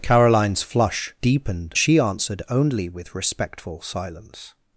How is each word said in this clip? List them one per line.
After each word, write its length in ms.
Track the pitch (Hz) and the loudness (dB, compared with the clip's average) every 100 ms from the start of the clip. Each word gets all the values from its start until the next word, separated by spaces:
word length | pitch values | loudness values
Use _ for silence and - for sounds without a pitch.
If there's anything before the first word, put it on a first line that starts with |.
Caroline's 600 | - 120 120 113 104 98 | 4 6 6 4 2 -2
flush 500 | - 117 110 - - _ | -2 0 0 -2 -10 _
deepened, 540 | 120 139 - 87 82 - | 0 2 0 -6 -4 -2
she 220 | - 156 | 2 4
answered 440 | 113 95 - 98 - | 2 -2 -6 -8 -2
only 400 | 123 147 117 90 | 0 2 0 -4
with 260 | 87 90 92 | -10 -12 -8
respectful 680 | - - - - - 80 | -8 -4 -8 -8 -14 -12
silence. 720 | - 95 90 82 82 - - _ _ | -8 -8 -8 -12 -18 -20 -20 _ _